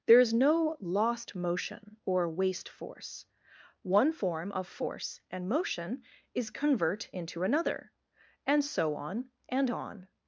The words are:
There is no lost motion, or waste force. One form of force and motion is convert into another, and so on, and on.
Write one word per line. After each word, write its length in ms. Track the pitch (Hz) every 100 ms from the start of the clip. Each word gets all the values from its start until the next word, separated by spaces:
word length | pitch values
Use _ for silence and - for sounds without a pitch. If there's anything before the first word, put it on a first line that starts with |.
There 140 | - 240
is 140 | 233
no 440 | 226 277 330 320 320
lost 560 | 175 196 226 240 -
motion, 600 | 180 180 175 - - - -
or 240 | - 185 170
waste 400 | 160 190 185 -
force. 580 | - - - - - - _ _ - - _
One 280 | 185 202 285
form 400 | 311 185 160 185
of 140 | 185 185
force 540 | - 170 - - - _
and 180 | 185 180
motion 540 | 269 370 - 175 269 - - _
is 160 | - 220
convert 580 | - 294 233 165 214 -
into 300 | 185 165 170
another, 500 | 190 294 330 - - _ _ _ _ _
and 200 | - 294
so 300 | 285 - 160 147
on, 320 | 147 208 262 _ -
and 220 | 262 254
on. 380 | 170 120 90 180 _